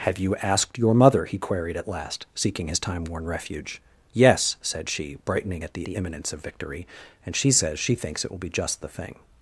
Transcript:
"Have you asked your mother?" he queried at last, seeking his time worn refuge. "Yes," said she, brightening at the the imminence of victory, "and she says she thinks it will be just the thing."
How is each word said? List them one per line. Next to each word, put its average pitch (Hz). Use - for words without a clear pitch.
"Have 92
you 95
asked -
your 113
mother?" 120
he 98
queried 85
at -
last, 85
seeking 92
his 85
time 87
worn 82
refuge. 80
"Yes," 120
said -
she, 71
brightening 87
at 82
the 85
the 92
imminence 78
of 76
victory, 76
"and 90
she 135
says 78
she -
thinks -
it -
will 95
be 90
just 85
the 80
thing." -